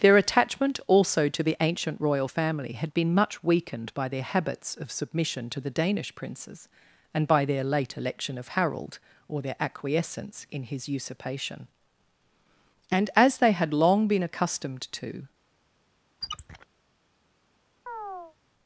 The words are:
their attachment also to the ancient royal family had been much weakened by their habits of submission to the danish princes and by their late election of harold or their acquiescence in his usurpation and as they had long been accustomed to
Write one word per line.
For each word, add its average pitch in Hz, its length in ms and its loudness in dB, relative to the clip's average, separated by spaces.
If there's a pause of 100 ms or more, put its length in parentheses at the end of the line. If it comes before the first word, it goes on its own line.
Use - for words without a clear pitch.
their 202 160 8
attachment - 680 2
also 180 420 4
to 147 140 -4
the 156 180 0
ancient 165 400 -2
royal 143 260 0
family 151 460 -4
had 131 220 -6
been 170 200 2
much 202 300 2
weakened 160 500 0
by 135 140 -2
their 131 140 -4
habits 147 540 -2
of 139 160 -10
submission 139 580 -4
to - 100 -6
the 135 100 -6
danish 175 460 -2
princes - 540 -12 (440)
and 151 140 2
by 147 160 6
their 135 220 0
late 139 320 -2
election 127 400 -6
of 123 120 -12
harold - 500 -2 (280)
or 147 140 -4
their 131 180 -6
acquiescence - 920 -4
in 135 120 -8
his 127 240 -8
usurpation 131 800 -8 (1200)
and 190 260 2
as 254 220 6
they 233 140 6
had 165 220 0
long 190 340 6
been 196 160 2
accustomed 156 720 -4
to - 360 -10 (3250)